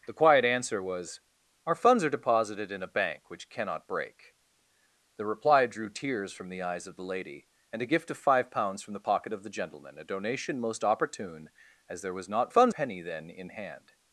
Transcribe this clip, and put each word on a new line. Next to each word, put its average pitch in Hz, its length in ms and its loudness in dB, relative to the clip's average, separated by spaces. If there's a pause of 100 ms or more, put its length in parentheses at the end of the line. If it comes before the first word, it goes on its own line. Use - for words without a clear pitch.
The 110 60 -12
quiet 151 300 8
answer 123 380 0
was, 90 380 -6 (440)
"Our 165 120 0
funds 233 280 6
are 151 60 2
deposited 110 640 0
in 95 100 -6
a 92 140 -10
bank 87 340 -2
which - 200 -14
cannot 92 380 -6
break." - 480 -6 (840)
The 107 100 -6
reply 127 400 4
drew 107 240 -8
tears 107 420 -6
from 92 160 -14
the 92 120 -8
eyes 87 260 -6
of 87 80 -16
the 95 80 -12
lady, 92 440 -8 (240)
and 117 120 -6
a 123 80 -2
gift 160 180 0
of 143 80 -6
five 127 320 4
pounds 101 320 -4
from 104 140 -12
the 98 120 -6
pocket 101 280 0
of 98 100 -10
the 107 60 -12
gentleman 76 480 -10
a 80 80 -14
donation 110 520 -4
most 113 280 -2
opportune, 85 640 -2 (400)
as 87 100 -8
there 92 140 -6
was 92 160 -8
not 113 240 -2
funds 240 280 6
penny 120 320 -6
then 82 280 -8
in 90 200 -14
hand. 90 440 -14 (180)